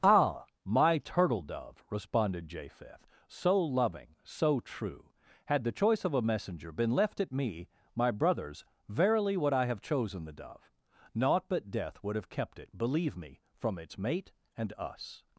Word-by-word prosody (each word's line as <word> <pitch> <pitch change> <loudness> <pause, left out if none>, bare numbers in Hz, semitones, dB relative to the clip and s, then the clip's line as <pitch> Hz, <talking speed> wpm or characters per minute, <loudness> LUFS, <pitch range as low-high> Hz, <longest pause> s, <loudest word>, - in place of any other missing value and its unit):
"Ah, - - +7 0.2
my 160 +11 +6
turtle 155 - +2
dove," 70 - -11
responded 105 -4 -1
Japheth, - - -13 0.2
"so 190 +2 +3
loving, 125 - 0
so 150 -5 +2
true! - - -9 0.3
Had 145 -4 +1
the 120 - 0
choice 215 -1 +3
of 170 - -1
a 130 - +3
messenger 100 -8 -3
been 115 +8 +1
left 205 - +2
at 195 - -1
me, 110 -11 -3 0.3
my 120 +1 +3
brothers, 75 -8 0 0.2
verily 200 - +3
would 145 -5 +2
I 130 -1 +4
have 120 -5 -3
chosen 110 - -2
the 80 - -11
dove. 75 - -16 0.4
Naught - - +2
but - - -1
death - - -5
would 105 +1 -3
have 105 -4 -5
kept - - -5
it, - - -16
believe 145 - 0
me, 75 -6 -13 0.2
from 105 -6 -2
its 80 +2 -13
mate 160 - -2 0.2
and 110 -2 -4
us." - - -9
120 Hz, 170 wpm, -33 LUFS, 95-155 Hz, 0.4 s, Ah